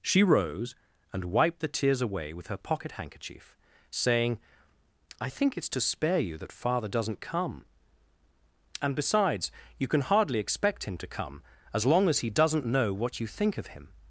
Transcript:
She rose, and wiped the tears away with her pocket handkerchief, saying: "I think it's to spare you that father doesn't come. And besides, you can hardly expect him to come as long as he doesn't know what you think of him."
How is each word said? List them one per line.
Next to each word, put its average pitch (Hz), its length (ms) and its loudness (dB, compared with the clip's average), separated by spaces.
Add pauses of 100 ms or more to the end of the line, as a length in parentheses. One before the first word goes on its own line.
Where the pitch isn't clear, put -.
She - 220 4
rose, 107 520 2 (380)
and 92 120 -4
wiped 120 340 2
the 160 80 -2
tears 139 340 2
away 90 320 -4
with 85 140 -10
her 101 100 -6
pocket - 360 -6
handkerchief, - 600 -12 (340)
saying: 120 500 2 (800)
"I 131 100 -4
think 269 280 0
it's - 120 -6
to 127 120 -2
spare 165 380 0
you 87 200 -2
that 85 120 -10
father 123 360 -2
doesn't 104 340 -2
come. 160 440 -6 (1160)
And 139 140 -2
besides, 147 560 0 (260)
you 131 100 -2
can 147 140 2
hardly 165 380 2
expect - 460 -2
him 90 120 -6
to - 100 -8
come 73 360 -8 (300)
as 110 120 0
long 175 240 6
as 147 100 2
he 117 100 -2
doesn't 156 360 2
know 117 280 2
what 110 260 -4
you 113 80 -4
think 208 300 -2
of 95 100 -8
him." 71 260 -16 (160)